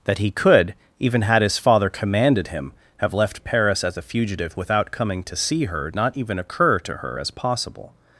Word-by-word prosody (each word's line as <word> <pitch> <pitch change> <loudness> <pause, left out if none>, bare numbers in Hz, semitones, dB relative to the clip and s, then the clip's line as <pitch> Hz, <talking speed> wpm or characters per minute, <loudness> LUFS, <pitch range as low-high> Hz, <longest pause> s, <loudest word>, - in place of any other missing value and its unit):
That 100 0 0
he 105 0 -1
could, - - +5 0.3
even 125 -3 +1
had 115 +1 +5
his 105 -3 +3
father 100 -2 +4
commanded 110 +8 +1
him, 70 0 -9 0.2
have - - -2
left 105 -1 -1
Paris 105 -4 +1
as 90 -1 -3
a - - -6
fugitive 95 -6 -4
without 105 +3 -1
coming 95 -6 -4
to 90 - -12
see 155 - 0
her, 80 - -5
not 120 +6 -1
even 110 -8 -5
occur 90 - +2
to - - -9
her - - -8
as - - -4
possible. 125 -1 -5
105 Hz, 200 wpm, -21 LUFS, 95-115 Hz, 0.3 s, could